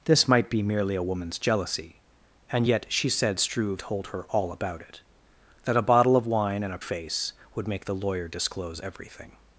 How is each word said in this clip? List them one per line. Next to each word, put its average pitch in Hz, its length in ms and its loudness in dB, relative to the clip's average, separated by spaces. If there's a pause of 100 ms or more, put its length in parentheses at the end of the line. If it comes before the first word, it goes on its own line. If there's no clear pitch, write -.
This 156 220 6
might 123 220 6
be 110 140 0
merely 101 320 0
a 90 80 -2
woman's 90 340 -4
jealousy 90 640 -2 (500)
and 120 160 2
yet 113 220 2
she - 200 -2
said 110 300 0
Struve 101 440 -2
told 98 280 -6
her 92 180 -8
all 95 280 -2
about 90 280 -6
it - 200 -20 (640)
that 120 120 2
a 120 40 4
bottle 120 340 6
of 117 120 4
wine 104 360 0
and 98 100 -4
a 90 60 -8
face - 540 -6 (220)
would 104 120 -4
make 101 180 -4
the 98 100 -2
lawyer 95 320 -2
disclose 85 540 -6
everything. - 520 -14 (240)